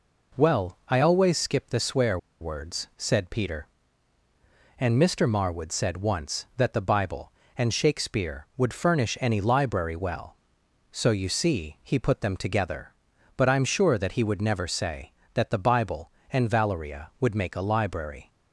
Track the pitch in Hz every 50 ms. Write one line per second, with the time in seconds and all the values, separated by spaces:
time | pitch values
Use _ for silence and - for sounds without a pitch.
0 | _ _ _ _ _ _ - 127 143 165 151 110 92 90 - _ _ - 131 127
1 | 143 165 180 185 190 185 160 - - - - 131 _ _ - 117 - - - 135
2 | 123 113 95 87 _ _ _ _ 82 82 78 73 71 82 - - - _ _ -
3 | - - 127 107 90 - - 117 101 85 80 76 - _ _ _ _ _ _ _
4 | _ _ _ _ _ _ _ _ _ _ _ _ _ _ _ - 135 120 117 127
5 | 165 185 - - 185 127 104 101 95 90 85 85 82 80 - - - 92 85 90
6 | 98 107 101 82 76 - - - - _ _ - 127 113 - 113 95 101 107 104
7 | 98 87 73 - - - _ _ _ _ _ - 123 117 - - - 156 147 -
8 | - - - 113 90 78 69 67 - _ _ - 127 117 - - - 175 170 151
9 | 117 101 - - 131 123 110 104 92 113 123 139 143 120 104 95 85 82 82 82
10 | 92 90 82 - - - - _ _ _ _ _ _ _ _ _ _ _ - -
11 | - 127 110 98 95 92 - - - 170 147 95 78 76 - _ _ - 139 127
12 | - - 131 _ - 101 95 - - 98 95 104 92 - - - - - _ _
13 | _ _ _ _ _ _ _ - 131 123 135 135 135 - - - 202 175 127 98
14 | 98 95 - 127 117 104 104 87 104 110 104 92 90 82 - - 104 85 76 69
15 | - - _ _ _ _ _ 123 113 _ - 104 92 123 120 120 113 92 82 73
16 | - _ _ _ _ - - 131 123 107 113 113 110 104 95 82 78 73 71 73
17 | 76 - _ _ 127 120 98 107 92 85 - 92 95 101 110 113 110 92 - 85
18 | 78 76 69 67 - _ _ _ _ _